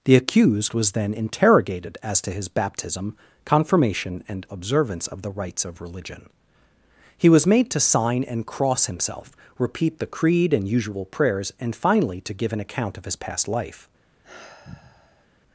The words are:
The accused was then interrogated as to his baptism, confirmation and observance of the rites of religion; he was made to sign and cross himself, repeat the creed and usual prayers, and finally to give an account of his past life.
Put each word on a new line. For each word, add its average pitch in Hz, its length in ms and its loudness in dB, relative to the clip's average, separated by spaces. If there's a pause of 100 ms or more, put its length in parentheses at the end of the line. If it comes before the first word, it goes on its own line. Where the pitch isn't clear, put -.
The 131 100 8
accused 127 580 4
was 113 200 0
then 104 200 0
interrogated 107 880 2
as 107 200 -2
to 101 100 -6
his 92 160 -6
baptism, 98 680 -6 (300)
confirmation 131 800 0
and 95 220 -8
observance 101 580 -4
of 92 140 -12
the 104 100 -8
rites 95 340 -8
of 87 160 -12
religion; 87 460 -14 (880)
he 175 140 6
was 160 160 8
made 233 240 4
to 151 100 -4
sign 123 440 2
and 117 240 -6
cross - 400 -2
himself, - 480 -8 (240)
repeat 156 400 -2
the 107 80 -4
creed 170 480 2
and 98 120 -2
usual 101 380 -2
prayers, 101 540 -2
and 117 160 -6
finally 170 460 0
to - 120 -10
give 104 180 -4
an 107 80 -4
account 104 380 -6
of 92 80 -16
his 95 100 -6
past - 320 -6
life. 110 400 -6 (1700)